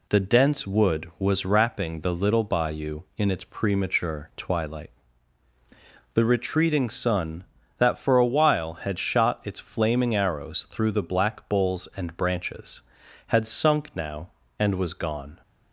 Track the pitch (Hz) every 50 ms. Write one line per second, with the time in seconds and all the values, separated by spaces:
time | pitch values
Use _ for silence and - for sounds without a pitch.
0 | _ _ - 101 95 92 120 120 135 147 147 - - 98 98 107 107 95 80 78
1 | 80 87 - _ 95 98 98 - - 95 101 107 113 117 - - 90 80 82 80
2 | 80 90 87 85 98 104 110 117 110 104 95 85 80 78 78 78 76 76 76 78
3 | - _ _ - 107 101 92 90 - _ - - - 104 101 98 95 90 - -
4 | 90 82 78 76 76 - _ - - - 90 85 80 76 78 76 78 - _ _
5 | _ _ _ _ _ _ _ _ _ _ _ _ _ _ - - - - - -
6 | _ _ _ 117 117 113 123 120 - - - 156 165 165 151 143 127 113 - -
7 | - 123 110 95 85 80 80 87 - _ _ _ _ _ _ _ 120 123 92 -
8 | - 143 131 123 123 120 120 147 156 151 123 87 80 80 82 - - 101 92 -
9 | - - - 123 113 117 - - - 104 - - - - - 117 110 113 120 123
10 | 127 120 113 104 101 92 78 73 73 76 80 - - _ - - 110 110 98 104
11 | 87 - 92 90 98 107 - - _ _ 101 98 95 92 92 90 - - _ -
12 | 90 85 82 - 90 90 90 85 - - - - - - - - _ _ _ _
13 | - - - - _ _ - 113 110 - - - - 156 151 151 147 - _ 87
14 | 80 76 76 76 85 - _ _ _ _ _ - 107 104 95 90 92 82 - _
15 | 87 80 76 71 69 71 78 - _ _ _ _ _ _